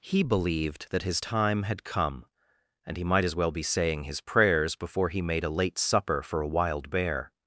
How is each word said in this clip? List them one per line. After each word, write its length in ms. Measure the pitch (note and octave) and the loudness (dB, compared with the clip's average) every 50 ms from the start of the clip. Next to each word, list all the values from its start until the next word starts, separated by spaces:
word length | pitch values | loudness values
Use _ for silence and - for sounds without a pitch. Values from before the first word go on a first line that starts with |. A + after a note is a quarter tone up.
| - | -4
He 200 | - - F#3+ F#3 | 0 2 2 4
believed 640 | B2+ A2 F#2+ E2+ F2+ E2 D#2+ D#2 D#2 D2+ - - - | 4 2 2 4 2 2 2 0 -2 -4 -8 -10 -4
that 120 | - F#2 E2 | -4 -2 0
his 160 | F#2 E2+ | 0 -2
time 460 | - - - A2+ A2 G#2+ G#2 G#2 G#2 G2+ | -2 -4 -2 0 2 2 2 2 0 0
had 200 | G#2 G#2+ - _ | -2 -4 -6 _
come, 420 | - - G2+ E2 D2 C#2 B1+ - _ _ _ _ _ _ _ _ _ _ _ _ | -6 -2 0 0 0 -2 -6 -14 _ _ _ _ _ _ _ _ _ _ _ _
and 120 | - - | -8 -6
he 60 | F2+ F2 | -4 0
might 200 | F2 F#2 F#2+ F#2+ | 2 4 4 2
as 100 | F2 D#2 | 2 0
well 160 | F2 F2 E2 | 0 0 0
be 140 | D2 D#2+ D#2 | 0 -4 -6
saying 400 | - - F#2+ E2+ E2 D#2+ D2 D2 | -2 0 0 2 0 0 -2 -6
his 180 | C#2+ D2 - | -8 -10 -10
prayers 540 | _ - - A#2 G#2+ G2+ E2+ D#2 D#2 E2 - | _ 0 4 4 6 6 6 4 2 -2 -4
before 340 | _ - F2+ - F#2+ F#2 E2+ | _ -10 -6 -2 0 0 0
he 120 | D#2+ F#2+ F2 | 0 -4 -2
made 200 | E2 E2 D#2+ D#2 | -2 -2 -2 -2
a 60 | D#2 | -2
late 300 | D#2 F2 F#2 F#2 _ - | 0 0 0 0 _ -4
supper 420 | - - - G#2 - - D#2+ C#2 | -2 0 0 0 2 0 -2 -2
for 180 | C2+ - - D#2 | -2 -4 -4 -4
a 80 | D2+ | -2
wild 440 | D2+ D#2 F2 F2 E2+ D2+ D2 C#2 D2+ | 0 0 0 0 0 -2 -4 -6 -4
bear. 400 | F#2+ F#2 F2+ E2+ D2+ C2 C2 - _ _ _ | -2 -2 0 0 -2 -4 -6 -8 _ _ _